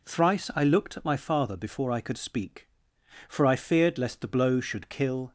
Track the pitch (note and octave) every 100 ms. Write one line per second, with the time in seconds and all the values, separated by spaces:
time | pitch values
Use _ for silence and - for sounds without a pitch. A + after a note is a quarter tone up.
0 | - - E3+ G3 - - C#3+ F3+ - -
1 | D#3 C#3 - D3+ A#2+ F#2+ G#2+ - C3 A#2+
2 | - A#2+ - A#2 F#2+ - _ _ _ _
3 | _ - - - C#3 C3 - E3 E3+ E3+
4 | B2 - G#2 B2+ C3 B2+ - G#2 - -
5 | C3+ C3 B2+